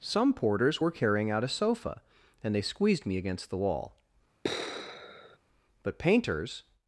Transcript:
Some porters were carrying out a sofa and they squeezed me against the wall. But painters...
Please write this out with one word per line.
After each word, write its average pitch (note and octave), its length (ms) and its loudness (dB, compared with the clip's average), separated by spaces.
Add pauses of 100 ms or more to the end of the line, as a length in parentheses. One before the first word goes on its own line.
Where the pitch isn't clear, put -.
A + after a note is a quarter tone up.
Some B3+ 300 2
porters A2+ 480 2
were E3+ 140 2
carrying G#2+ 360 2
out G#2+ 140 0
a C3 60 -4
sofa - 520 -2 (400)
and G#2+ 140 -2
they G#2 60 4
squeezed G3+ 440 0
me F#2+ 120 -2
against F#2 320 -4
the F#2+ 80 -4
wall. F#2 400 -2 (1900)
But - 160 -6
painters... B2+ 640 0 (240)